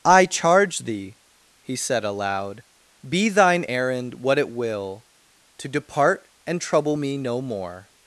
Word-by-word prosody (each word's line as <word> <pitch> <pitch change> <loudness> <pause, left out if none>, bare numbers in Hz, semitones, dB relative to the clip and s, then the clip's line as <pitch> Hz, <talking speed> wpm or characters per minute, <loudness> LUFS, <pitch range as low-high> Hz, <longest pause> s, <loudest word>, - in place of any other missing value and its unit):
"I 185 +2 +9
charge 180 +1 +4
thee," 100 -2 -9 0.4
he 130 - -8
said 115 -2 -1
aloud, 100 -1 -5 0.4
"be 185 +10 +2
thine 180 -4 +5
errand 125 0 -3
what 135 +2 +1
it 145 - +1
will, 110 -3 -6 0.5
to - - -10
depart 145 +4 0 0.2
and 170 +2 -3
trouble 150 -2 +1
me 140 -1 -4
no 125 -2 -4
more! 95 -5 -9
130 Hz, 140 wpm, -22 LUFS, 105-165 Hz, 0.5 s, I